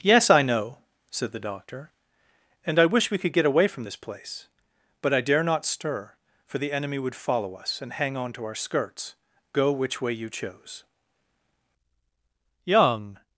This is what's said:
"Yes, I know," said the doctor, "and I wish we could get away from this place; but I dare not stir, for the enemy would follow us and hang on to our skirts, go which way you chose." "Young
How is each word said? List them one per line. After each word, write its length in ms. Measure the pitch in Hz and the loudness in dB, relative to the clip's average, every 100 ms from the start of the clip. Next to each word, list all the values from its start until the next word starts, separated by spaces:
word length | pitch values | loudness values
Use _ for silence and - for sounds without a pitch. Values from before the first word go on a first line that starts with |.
"Yes, 260 | 190 226 - | 8 6 8
I 100 | 160 | 6
know," 380 | 135 117 107 131 _ _ _ | 6 0 -2 -12 _ _ _
said 200 | - 117 | -8 -6
the 80 | 110 | -6
doctor, 520 | 104 98 - 131 151 _ _ _ _ _ _ _ | -8 -10 -12 -16 -16 _ _ _ _ _ _ _
"and 140 | - 160 | 0 4
I 80 | 165 | 4
wish 240 | 226 - | 4 0
we 80 | 175 | -2
could 140 | 175 | 0
get 120 | 165 | 2
away 220 | 151 139 202 | 4 4 2
from 180 | - | -2
this 140 | 110 - | -12 -12
place; 500 | - 98 - - - _ _ _ _ _ | -12 -14 -14 -16 -18 _ _ _ _ _
but 120 | 139 | 0
I 60 | 131 | 0
dare 240 | 127 147 | 2 2
not 220 | 170 160 | 2 0
stir, 500 | - - 156 120 104 _ _ _ | -2 -6 -6 -6 -8 _ _ _
for 120 | _ 135 | _ -6
the 140 | 143 | -4
enemy 280 | 143 143 139 | -4 -4 -4
would 180 | 127 - | -6 -6
follow 380 | - 120 101 | -2 -2 -2
us 260 | 92 - - | -8 -8 -8
and 100 | 123 | -10
hang 240 | - 143 | -4 -4
on 160 | 135 123 | -4 -8
to 120 | 123 | -8
our 100 | 110 | -8
skirts, 600 | 107 - 151 101 - - _ _ _ _ | -8 -4 -2 -4 -10 -16 _ _ _ _
go 220 | 139 139 | 0 2
which 280 | 139 131 - | 2 -2 -2
way 120 | 123 | -4
you 160 | 117 113 | -4 -8
chose." 560 | - 98 92 - - _ _ _ _ _ _ _ _ _ _ _ _ _ _ _ _ _ _ | -8 -10 -10 -18 -20 _ _ _ _ _ _ _ _ _ _ _ _ _ _ _ _ _ _
"Young 560 | - 214 151 113 104 98 _ | 2 6 6 2 -6 -18 _